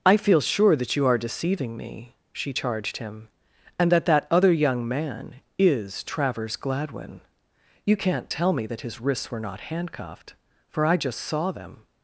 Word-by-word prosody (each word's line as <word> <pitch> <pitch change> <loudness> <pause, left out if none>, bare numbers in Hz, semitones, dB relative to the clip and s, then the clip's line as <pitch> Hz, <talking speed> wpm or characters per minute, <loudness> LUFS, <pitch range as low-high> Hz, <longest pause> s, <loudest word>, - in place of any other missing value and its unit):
"I 190 +2 +8
feel 195 -7 +5
sure 205 +4 +5
that 125 -4 -2
you 140 -1 +2
are 125 -2 +4
deceiving 120 +1 -3
me," 120 +2 -12 0.2
she 140 - -4
charged 115 -5 -3
him, 110 -1 -11 0.5
"and 175 -1 +4
that 170 -1 +5
that 150 -4 +3
other 180 +2 +6
young 130 -7 +1
man 130 0 -5 0.2
is 120 - +2
Travers 120 -7 -2
Gladwin. 140 +2 -6 0.6
You 210 +1 +4
can't 185 -2 -2
tell 180 +3 +1
me 110 - -2
that 115 +1 -7
his 120 -1 -8
wrists 135 0 -2
were 115 - -5
not 100 -3 -8
handcuffed, 170 +2 -8 0.3
for 155 - -1
I 170 +3 +5
just 135 -7 -4
saw 165 +5 -2
them." - - -15
140 Hz, 175 wpm, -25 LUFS, 120-170 Hz, 0.6 s, I